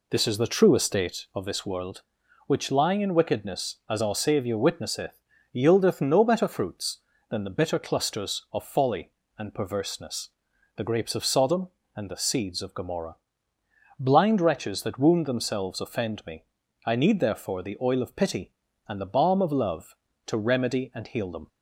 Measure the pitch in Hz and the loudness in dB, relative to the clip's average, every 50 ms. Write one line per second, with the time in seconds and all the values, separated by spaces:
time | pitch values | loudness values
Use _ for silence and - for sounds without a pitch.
0 | _ _ - 117 - 120 104 101 117 113 - - 226 208 135 101 - - - 101 | _ _ -2 0 0 0 0 -2 -2 -2 4 6 8 8 8 6 2 0 -2 -2
1 | 90 87 - - - _ _ 98 95 101 92 - - 101 95 90 90 92 95 - | -2 -2 -6 -10 -16 _ _ -8 -6 -6 -8 -6 -6 -6 -6 -6 -6 -8 -10 -14
2 | _ _ _ _ _ _ _ _ _ - 143 151 - - 139 135 147 175 196 208 | _ _ _ _ _ _ _ _ _ -2 -2 -2 0 0 0 2 2 2 0 0
3 | 202 196 175 165 160 - 143 110 101 101 87 - - - - _ _ - 110 110 | -2 2 2 2 2 2 0 -4 -2 -8 -8 -6 -8 -10 -10 _ _ -6 -2 -2
4 | 113 104 98 - - 151 151 143 123 120 113 107 120 165 170 - 110 104 - - | 0 0 -2 0 0 2 2 2 2 0 -2 2 2 2 2 0 -8 -6 -6 -6
5 | 90 - _ _ _ _ _ _ _ _ - 123 127 156 185 202 185 185 165 - | -8 -10 _ _ _ _ _ _ _ _ -4 2 6 6 6 6 6 2 0 0
6 | 151 139 151 196 220 233 233 214 208 175 - - 107 85 - _ - - - _ | 0 4 4 4 6 4 4 2 0 -4 -2 -4 -6 -6 -6 _ -8 -8 -8 _
7 | _ _ _ _ _ _ 120 107 101 98 92 - 160 - - 233 - - 156 127 | _ _ _ _ _ _ -6 -6 -6 -4 -2 -2 0 0 0 -4 -2 -4 -4 -2
8 | - - - 110 98 90 - - _ _ - 104 - - - 147 139 127 104 87 | -2 -4 -4 -6 -6 -6 -8 -10 _ _ -8 -8 -8 -4 -2 0 0 0 -2 -4
9 | - _ _ _ _ _ _ - 107 101 _ - 104 90 101 101 95 - - - | -8 _ _ _ _ _ _ -12 -12 -10 _ -8 -6 -4 -4 -4 -4 -6 -10 -10
10 | 85 - - - - - _ _ _ _ _ _ _ _ _ - 107 101 113 117 | -12 -10 -10 -10 -10 -12 _ _ _ _ _ _ _ _ _ -8 -4 -2 -2 -2
11 | 104 - - 110 - - - 143 131 135 170 185 185 - _ _ _ _ _ 110 | -2 -4 -6 -4 -2 0 2 2 4 4 2 -2 -2 -8 _ _ _ _ _ -10
12 | 104 92 90 - - - - 139 104 95 87 - 98 92 _ - 92 90 87 85 | -10 -10 -8 -4 -4 -2 -2 -2 -4 -4 -6 -10 -10 -8 _ -10 -8 -6 -6 -6
13 | 82 80 80 _ _ _ _ _ _ _ _ _ _ _ _ _ _ _ - - | -8 -10 -14 _ _ _ _ _ _ _ _ _ _ _ _ _ _ _ -12 -4
14 | 131 131 139 151 190 220 220 202 165 165 143 - - 107 98 92 - 110 - - | 2 6 6 8 8 6 4 4 4 2 2 2 -4 -6 -6 -4 -6 -6 -2 4
15 | 131 156 175 170 156 139 123 113 - - 117 104 95 92 - - 95 - - - | 6 6 6 6 2 -2 -4 -4 -2 -2 -2 -2 -4 -4 -6 -8 -10 -6 -4 -4
16 | 117 110 110 101 - 85 82 80 _ _ _ _ _ _ _ _ _ 117 117 120 | -4 -4 -4 -8 -10 -14 -14 -14 _ _ _ _ _ _ _ _ _ -2 2 4
17 | 143 202 233 180 139 110 95 - - - 95 92 90 98 101 - 127 127 131 131 | 4 4 4 4 2 0 0 -2 -6 -6 -6 -6 -6 -8 -8 -4 -2 0 0 0
18 | 117 - _ - 196 185 - 104 90 _ _ _ _ _ _ _ _ - 107 98 | -2 -4 _ -2 -2 -2 -2 -8 -8 _ _ _ _ _ _ _ _ -10 -8 -8
19 | 95 95 101 131 151 180 190 196 190 160 147 135 117 95 82 82 - - _ _ | -6 -2 2 2 4 4 4 2 2 2 2 0 0 0 -2 -6 -8 -18 _ _
20 | _ _ _ _ _ - - 113 104 120 127 127 127 123 127 127 131 127 _ 117 | _ _ _ _ _ -4 -4 -2 2 2 2 2 0 0 -2 -2 -4 -6 _ -14
21 | 101 - - 120 101 92 85 82 78 _ _ _ | -14 -6 -6 -4 -4 -4 -8 -10 -12 _ _ _